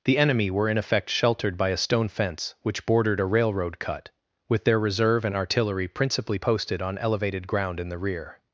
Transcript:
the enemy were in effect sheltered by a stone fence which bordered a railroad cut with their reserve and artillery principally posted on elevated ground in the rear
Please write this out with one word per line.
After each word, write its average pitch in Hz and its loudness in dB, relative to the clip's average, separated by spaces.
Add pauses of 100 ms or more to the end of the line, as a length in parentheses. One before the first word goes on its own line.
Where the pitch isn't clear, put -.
the 135 2
enemy 127 4
were 101 0
in 107 2
effect 104 0
sheltered 113 0
by 95 0
a 92 0
stone 113 0
fence - -4
which - -4
bordered 110 2
a 98 2
railroad 98 0
cut - -8 (400)
with 113 2
their 113 4
reserve 110 2
and 101 -2
artillery 98 0
principally 113 -2
posted 104 -2
on 95 -4
elevated 98 -2
ground 95 -2
in 87 -6
the 87 -6
rear 87 -6 (140)